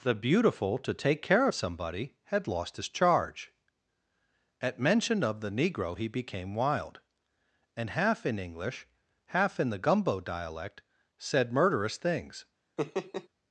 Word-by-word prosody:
The 125 -2 +2
"beautiful 125 - +3
to 130 - -3
take 145 +2 +1
care 215 +9 +5
of 245 - +4
somebody" 90 - -5
had 205 -1 -1
lost 85 0 -4
his - - -4
charge. - - +2 1.1
At 125 -1 -3
mention 205 - +3
of 110 0 -2
the 105 - -4
negro 120 - -1
he 115 +1 -3
became 105 -5 -7
wild, 135 +5 -1 0.7
and 115 -1 -5
half 220 - +1
in 110 -6 -1
English, 85 -3 -8 0.4
half 195 +1 +1
in 140 -7 +1
the 100 - -5
"gumbo" 190 - +2
dialect, 85 -2 -8 0.3
said 120 -2 +1
murderous 110 -5 +3
things. 175 -2 -3
125 Hz, 140 wpm, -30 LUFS, -, 1.1 s, care